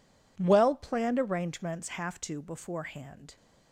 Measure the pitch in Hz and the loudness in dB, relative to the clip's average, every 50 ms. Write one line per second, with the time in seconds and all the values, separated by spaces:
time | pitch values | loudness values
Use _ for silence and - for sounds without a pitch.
0 | _ _ _ _ _ _ _ - 185 175 202 202 226 262 294 - - - 262 233 | _ _ _ _ _ _ _ -2 6 8 8 8 8 6 4 0 -4 -4 -2 0
1 | 226 233 247 269 262 208 185 175 175 170 156 - - 170 165 170 170 - - - | 0 2 2 0 0 0 -2 -2 -2 -4 -6 -6 -6 -6 -6 -6 -8 -10 -8 -6
2 | 175 175 - - - - 156 147 151 170 165 - - - 175 160 156 - - 143 | -6 -6 -6 -8 -8 -8 -8 -8 -8 -10 -12 -12 -8 -8 -6 -6 -6 -8 -12 -14
3 | - 160 - - 139 147 - _ _ _ _ _ _ _ | -14 -14 -18 -18 -20 -20 -20 _ _ _ _ _ _ _